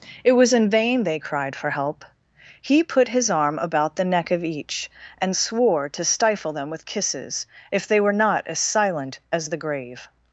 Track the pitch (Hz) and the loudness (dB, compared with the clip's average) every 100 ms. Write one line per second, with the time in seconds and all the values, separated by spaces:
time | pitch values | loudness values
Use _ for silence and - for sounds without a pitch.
0 | - - 233 254 247 240 214 220 233 254 | -20 0 4 6 6 6 4 2 2 0
1 | 185 156 - 143 139 131 147 143 143 - | 0 -4 -4 -4 -4 -4 -4 -2 -2 -4
2 | - _ _ _ - - - 294 339 262 | -16 _ _ _ -20 -20 2 2 4 2
3 | 247 247 226 165 147 156 170 156 151 - | 2 2 0 2 2 0 -2 0 0 0
4 | 185 180 170 175 165 151 - - - - | 0 0 0 -2 -2 -6 -8 -10 -10 -16
5 | - - 190 180 - 226 240 165 143 - | -20 -6 -2 -2 -2 2 2 2 -2 -4
6 | 170 - 220 202 160 151 143 160 - 214 | -4 2 2 0 -4 -6 -6 -10 -8 -6
7 | - 139 - - - - - 196 - 214 | -4 -6 -8 -10 -12 -18 -4 -4 2 2
8 | 202 202 214 170 - 165 - 220 202 160 | 2 2 2 2 -2 -4 -2 0 0 -2
9 | 135 - _ 170 151 160 156 143 123 123 | -8 -12 _ -4 -4 -6 -4 -6 -8 -16
10 | - _ _ | -20 _ _